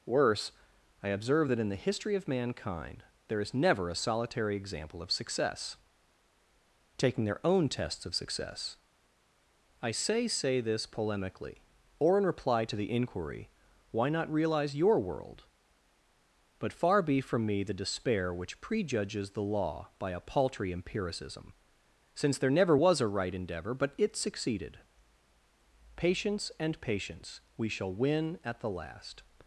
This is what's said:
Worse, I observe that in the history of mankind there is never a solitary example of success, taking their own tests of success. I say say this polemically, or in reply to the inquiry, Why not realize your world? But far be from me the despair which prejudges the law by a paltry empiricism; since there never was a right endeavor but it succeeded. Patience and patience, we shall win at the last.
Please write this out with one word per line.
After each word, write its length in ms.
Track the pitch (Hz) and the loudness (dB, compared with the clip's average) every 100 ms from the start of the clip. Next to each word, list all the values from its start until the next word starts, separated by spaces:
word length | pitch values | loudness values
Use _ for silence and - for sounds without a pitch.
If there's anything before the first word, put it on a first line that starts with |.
Worse, 460 | - 127 127 104 - - - _ _ _ | 2 4 6 4 -4 -14 -20 _ _ _
I 60 | 101 | -2
observe 400 | 101 113 156 147 | -2 2 2 4
that 120 | 117 | 2
in 80 | 107 | 0
the 80 | 98 | 0
history 400 | 190 202 220 202 | -2 -2 -2 -2
of 120 | 180 | -2
mankind 760 | 127 120 123 107 85 65 - - _ - | -2 -2 -4 -6 -6 -8 -14 -20 _ -4
there 120 | 110 | -4
is 140 | 104 | -2
never 360 | 123 180 113 87 | 2 2 2 0
a 60 | 85 | -2
solitary 600 | - 113 117 - 107 101 | -2 -2 -2 -2 -2 -2
example 460 | 98 80 78 85 | -4 -8 -8 -10
of 100 | 85 | -4
success, 640 | - - - 135 - - - _ _ _ _ _ _ _ _ _ _ _ - | -4 -2 -2 -2 -4 -12 -14 _ _ _ _ _ _ _ _ _ _ _ 0
taking 280 | 131 120 107 | 0 2 0
their 200 | - 165 | 0 2
own 220 | 190 147 | 4 2
tests 380 | - 80 - - | 0 -4 -6 -6
of 80 | |
success. 640 | - - - - - - - _ _ _ _ _ _ _ _ _ _ | -6 -6 -6 -8 -8 -12 -12 _ _ _ _ _ _ _ _ _ _
I 100 | 120 | -4
say 360 | 113 - 226 240 | -2 0 2 2
say 320 | - 135 131 | 0 2 2
this 260 | 113 110 - | 2 0 -2
polemically, 720 | - 107 101 95 - 69 - _ _ _ _ | -2 0 0 -4 -6 -12 -12 _ _ _ _
or 200 | 156 202 | 4 6
in 80 | 190 | 4
reply 380 | 170 - 117 113 | 0 2 2 2
to 100 | 104 | -2
the 140 | 104 | 0
inquiry, 600 | 120 123 95 78 55 - _ _ _ _ | 0 0 -2 -6 -8 -12 _ _ _ _
Why 180 | - 131 | 0 0
not 220 | 165 151 | 0 0
realize 440 | 151 160 156 143 139 | 0 2 2 0 2
your 240 | 185 196 | 4 4
world? 480 | 92 64 50 - - _ _ _ _ _ _ _ _ _ _ _ | 2 -6 -10 -16 -20 _ _ _ _ _ _ _ _ _ _ _
But 140 | 110 | -6
far 280 | - 170 202 | 0 4 4
be 180 | 156 139 | 4 0
from 260 | - 127 107 | 2 0 2
me 180 | 101 | 0
the 100 | 101 | 0
despair 600 | 98 98 - 139 104 90 | -4 -4 -2 0 2 2
which 260 | 87 90 - | -4 -8 -10
prejudges 720 | - 220 165 113 101 107 98 | -4 -4 0 -2 -2 -4 -4
the 100 | - | -4
law 480 | 101 104 85 82 - _ | -2 0 -2 -4 -14 _
by 140 | 98 | -6
a 80 | 90 | -6
paltry 520 | - 147 131 - 95 | -2 2 2 0 -4
empiricism; 840 | 87 - 110 90 - 67 - - - _ _ _ _ _ | -4 -4 -4 -4 -6 -12 -14 -18 -20 _ _ _ _ _
since 240 | - 147 131 | 0 0 2
there 120 | 135 | 4
never 260 | 147 190 | 6 8
was 260 | 139 180 160 | 8 8 4
a 80 | 113 | 2
right 260 | 98 92 | 2 0
endeavor 400 | 92 90 82 90 | -2 -6 -6 -6
but 200 | 131 139 - | -2 -2 2
it 180 | 208 - | 0 0
succeeded. 640 | 214 - - 104 73 - _ _ _ _ _ _ _ _ _ _ - - | -6 -4 -2 -2 -4 -12 _ _ _ _ _ _ _ _ _ _ -20 0
Patience 560 | 170 185 208 202 - - | 2 2 0 -2 -6 -4
and 200 | 160 156 | -4 -2
patience, 600 | - 101 - 85 - - _ - | -2 -2 -2 -12 -14 -18 _ -4
we 120 | 113 | -4
shall 240 | - 95 | -2 -4
win 460 | 92 135 156 160 165 | 0 0 2 -2 -6
at 160 | 120 117 | -8 -6
the 100 | 113 | -6
last. 540 | 90 73 62 - - - _ | -6 -8 -14 -16 -18 -20 _